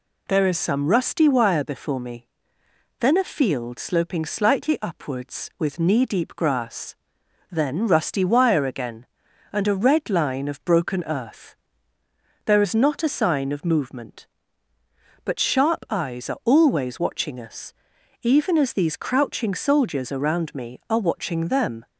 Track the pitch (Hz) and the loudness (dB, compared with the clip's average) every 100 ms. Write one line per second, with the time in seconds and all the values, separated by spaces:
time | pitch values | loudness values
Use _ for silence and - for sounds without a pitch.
0 | _ _ - 196 190 175 - 143 143 226 | _ _ 0 2 2 0 -2 0 2 2
1 | - - 302 262 214 165 139 139 - 131 | 0 2 4 6 4 2 -2 -6 -4 -4
2 | 123 120 _ _ _ _ _ _ _ _ | -6 -12 _ _ _ _ _ _ _ _
3 | 247 339 370 - 233 135 117 123 - 170 | 2 2 0 0 0 0 -4 -8 -2 0
4 | 170 170 160 - 214 277 - - 180 - | 0 -4 -4 0 2 2 0 -2 -4 -8
5 | - 127 127 - - _ 151 - 170 220 | -8 -8 -6 -6 -8 _ -4 0 2 2
6 | 254 190 165 - 160 131 117 - - - | 2 0 -2 -2 0 0 -4 -10 -12 -14
7 | _ _ _ _ _ 165 143 147 220 160 | _ _ _ _ _ -2 -2 0 2 2
8 | - - 185 233 254 170 135 127 123 113 | 2 -2 2 4 4 2 0 -4 -8 -8
9 | - _ _ _ _ 208 202 196 240 302 | -18 _ _ _ _ -2 -2 2 2 2
10 | - 185 143 131 143 143 - 170 170 185 | 0 0 0 -2 -6 -6 2 2 2 -4
11 | 165 143 113 - - _ _ _ _ _ | -4 -6 -6 -16 -20 _ _ _ _ _
12 | _ _ _ _ - 208 202 220 277 294 | _ _ _ _ 2 2 4 4 2 2
13 | 311 - 196 143 135 147 175 160 127 127 | -2 0 0 0 -2 -2 0 0 0 -10
14 | 113 - - _ _ _ _ _ _ _ | -12 -16 -20 _ _ _ _ _ _ _
15 | _ _ - - - 262 294 - - 196 | _ _ -6 -4 0 2 2 0 -4 -4
16 | 139 123 - - - 294 320 165 127 - | -4 -6 -6 -4 4 4 6 2 -2 -2
17 | 170 - - 127 113 - - _ _ _ | -4 -4 -8 -8 -12 -12 -12 _ _ _
18 | _ _ 233 277 294 330 269 - 165 - | _ _ 2 2 4 2 2 0 0 -2
19 | - 254 285 - 202 185 - 294 226 143 | -2 0 0 -2 -4 -2 0 2 2 -2
20 | 123 135 147 175 160 139 120 123 _ 226 | -4 -2 0 0 -4 -6 -10 -12 _ 0
21 | 190 - - 165 165 269 180 113 - | 0 -2 -4 -2 0 0 0 -4 -12